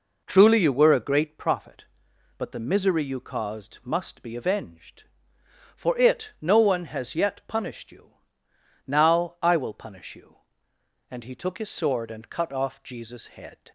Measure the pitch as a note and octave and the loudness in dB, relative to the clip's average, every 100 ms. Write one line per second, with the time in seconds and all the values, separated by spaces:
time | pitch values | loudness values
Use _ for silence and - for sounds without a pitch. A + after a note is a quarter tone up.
0 | _ _ - F#3+ G#3+ A3+ E3 B2+ D#3 C3+ | _ _ 0 6 8 6 2 4 4 4
1 | - C#3+ D#3 _ E3+ A#2+ - - _ _ | 2 -2 -2 _ -4 -4 -6 -20 _ _
2 | _ _ _ _ A#2+ A#2+ A2+ F#3+ F#3+ E3 | _ _ _ _ -8 -6 -2 0 0 0
3 | C#3+ C3 - B2+ G#2 A2 - - A#2+ D#3+ | -2 -6 -6 -6 -4 -8 -12 -16 -6 -4
4 | - - A#2 A#2 E3+ G3+ G2+ E2 - - | -6 -12 -10 -4 -2 -2 -6 -16 -20 -20
5 | _ _ _ _ _ _ - _ B3+ - | _ _ _ _ _ _ -20 _ -2 4
6 | B3 - - _ D3+ A3 G#3+ F3+ D#3 C#3 | 4 2 -8 _ 2 4 4 0 -2 -6
7 | B2+ D3+ G3 - - A3+ F#3+ - - - | -4 -2 -2 -4 -6 -6 -4 -10 -16 -20
8 | - _ _ _ _ _ _ _ - C#3+ | -20 _ _ _ _ _ _ _ -2 4
9 | D#3+ E3+ F3 _ E3+ E3+ B2 - A2 F#2+ | 6 4 0 _ 2 2 -2 -8 -14 -14
10 | - - - _ _ _ _ _ _ _ | -16 -16 -20 _ _ _ _ _ _ _
11 | _ B2 A#2+ B2+ F3+ F3+ G#3 - D#3 B2 | _ -12 -10 -6 -6 -6 -6 -2 0 0
12 | A2+ A2 A2 - E3+ C3+ C3+ - - B2 | -4 -10 -10 -6 -4 -2 -4 -6 -14 -10
13 | A2 A#2 - - E2 - - | -10 -10 -12 -14 -16 -16 -20